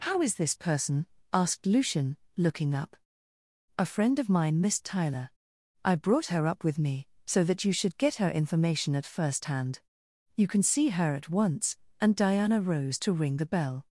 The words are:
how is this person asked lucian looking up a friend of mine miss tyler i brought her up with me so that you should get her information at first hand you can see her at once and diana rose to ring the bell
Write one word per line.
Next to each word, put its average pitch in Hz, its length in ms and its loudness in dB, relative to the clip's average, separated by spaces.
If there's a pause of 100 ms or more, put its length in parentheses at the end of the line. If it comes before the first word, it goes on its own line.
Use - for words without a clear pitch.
how 370 220 -2
is 247 120 0
this 160 200 -2
person 147 500 -2 (260)
asked 185 360 0
lucian 175 500 0 (180)
looking 156 380 0
up 143 240 -6 (800)
a 185 80 0
friend 233 320 0
of 254 120 -2
mine 160 300 4
miss 202 200 0
tyler 143 500 -4 (560)
i 190 80 4
brought 202 400 0
her 160 140 2
up - 160 -4
with 160 160 0
me 139 280 -2 (180)
so - 180 2
that 185 220 0
you 202 80 2
should - 240 -2
get 294 180 0
her 190 160 0
information 160 640 0
at 143 100 -2
first 151 420 -4
hand 131 320 -4 (560)
you 202 120 2
can 202 140 2
see 285 280 2
her 170 240 0
at 143 160 -8
once 180 480 -2 (200)
and 214 160 4
diana 208 460 2
rose 151 400 -2
to 196 140 0
ring 143 240 0
the 156 80 -2
bell 139 400 -4 (140)